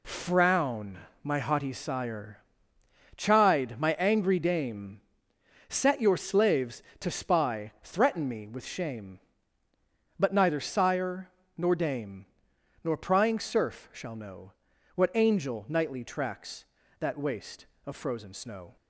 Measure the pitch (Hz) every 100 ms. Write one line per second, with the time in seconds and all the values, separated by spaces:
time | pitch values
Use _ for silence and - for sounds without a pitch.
0 | - - - 180 180 185 143 113 104 95
1 | - _ 143 143 123 147 135 123 - 131
2 | 120 110 107 101 _ _ _ _ _ _
3 | _ - - 214 202 156 127 117 156 160
4 | 190 220 185 185 165 175 131 104 101 104
5 | _ _ _ _ _ _ _ - - -
6 | 220 175 - 196 220 147 123 - - -
7 | 180 - - 175 139 110 107 _ - 170
8 | 262 175 139 113 104 120 - - 165 120
9 | 98 92 _ _ _ _ _ _ _ _
10 | _ - 185 196 185 147 - - 185 185
11 | 185 185 185 _ _ - 175 170 160 131
12 | 104 95 98 _ _ _ _ _ 165 151
13 | - 190 220 226 - 226 135 - - -
14 | 120 113 104 92 95 _ _ _ _ -
15 | 185 226 220 208 135 113 101 165 156 131
16 | 117 - 127 98 - - _ _ _ _
17 | 151 143 143 107 - - - _ - -
18 | 143 117 101 - 120 98 87 _